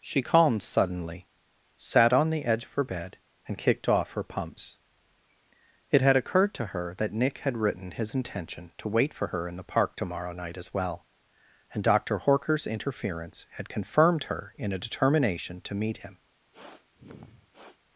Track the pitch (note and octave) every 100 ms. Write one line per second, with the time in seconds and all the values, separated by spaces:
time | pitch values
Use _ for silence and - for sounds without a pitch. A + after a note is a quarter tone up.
0 | - C#3 - E3 D#3+ A2 - - F#2+ F2+
1 | E2+ E2+ _ _ _ _ _ _ - B2+
2 | A#2 B2+ D#3+ D#3+ C3 A2+ - - C3+ F2+
3 | F2+ - _ _ - G2+ - A2+ - G2+
4 | E2+ - - - D#2+ - - - _ _
5 | _ _ _ _ _ _ _ _ _ C#3
6 | C3+ C3 - F#3 G3+ - G#2 F2+ F2 F#2+
7 | G#2+ G#2+ C3 - C#3 A#2+ G#2+ - F#2 D#2+
8 | G#2+ C3 B2 G2 E2 - F2 - G#2+ A2+
9 | D3 - G2 F2+ F2 F2 - A2+ G#2 -
10 | F#2 F2 F2+ F2 F2 F2 F2+ G2 F2+ E2
11 | _ _ _ _ _ _ _ A2 A2 G#2+
12 | - G2+ - C#3 - D#3 - A2 - -
13 | G#2 E2 E2+ - - - F#2+ - G2 -
14 | E3 E3 - E2 - - G#2+ F#2+ - -
15 | C3+ D3+ A#2+ F2 - F#2 - G2+ A2 A2
16 | F#2+ - _ _ _ - - - _ _
17 | - - - - _ - - _ _